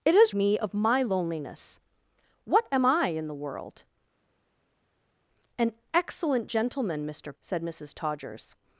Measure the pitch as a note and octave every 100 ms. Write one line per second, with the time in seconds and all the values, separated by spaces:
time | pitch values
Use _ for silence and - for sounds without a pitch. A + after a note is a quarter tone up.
0 | - F4+ A4 G3+ G3+ G#3 G3+ G#3 G#3+ C4
1 | B3 F#3+ E3+ E3 C3+ - - - _ _
2 | _ _ _ _ - F4+ A#4 C4 B3+ D#4+
3 | A#3 D#3+ D#3 D3 C#3+ - G2 - _ _
4 | _ _ _ _ _ _ _ _ _ _
5 | _ _ _ _ _ - A#3 - _ E4
6 | F4 - D#4 B3+ - A3 A#3+ C#4 G#3+ D3+
7 | D3 D3 D3+ - - F3 E3 E3 D3 -
8 | D#3 D3+ B2+ G#2+ - - _